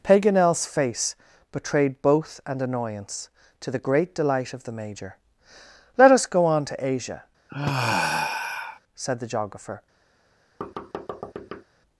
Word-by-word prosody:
Paganel's 195 -4 +5
face 130 -8 -2 0.4
betrayed 140 -2 -1
both 150 +3 +2
and 135 -2 -6
annoyance, 115 -7 -6 0.3
to - - -9
the - - -4
great 155 +7 0
delight 135 -6 -1
of 130 -1 -13
the 125 - -11
Major. 105 -4 -12 0.8
"Let 265 +2 +10
us 255 -3 +6
go 180 -3 +2
on 155 -3 +2
to 135 - -7
Asia," 130 -3 -5 1.7
said 130 -2 -5
the 120 - -9
geographer. 105 -4 -8
135 Hz, 110 wpm, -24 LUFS, 120-160 Hz, 1.7 s, Let